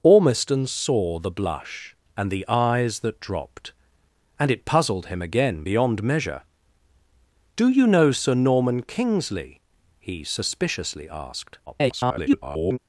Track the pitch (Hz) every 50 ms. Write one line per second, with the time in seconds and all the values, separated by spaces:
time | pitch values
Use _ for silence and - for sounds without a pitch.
0 | - 160 196 208 180 139 117 - - - 139 135 131 127 - - - - 135 110
1 | 92 85 85 82 85 95 90 - 101 85 78 71 - - - - - - _ _
2 | _ _ _ - 101 98 98 95 92 - 113 120 120 120 120 123 123 117 107 -
3 | - 113 - _ - - 95 80 67 - _ - - - _ _ _ _ _ _
4 | _ _ _ _ _ _ _ - 147 139 120 98 _ - 147 160 156 - 101 92
5 | 85 - 92 90 87 82 82 117 139 131 90 78 78 92 101 113 127 123 110 101
6 | 101 123 147 160 131 90 71 - _ _ _ _ _ _ _ _ _ _ _ _
7 | _ _ _ _ _ _ _ _ _ _ _ - 226 254 254 269 254 226 196 170
8 | 160 143 127 - - 143 127 127 127 135 127 127 127 123 123 123 117 - - -
9 | 247 240 214 185 - - 104 85 69 64 - _ _ _ _ _ _ _ _ _
10 | _ - 92 82 73 - - - - - - _ 180 170 - - 82 - - 76
11 | 73 80 - 78 69 64 - - - - - - _ - - - 147 127 - -
12 | - 127 - - - - 285 - - - 143 160 165 - 254 254 _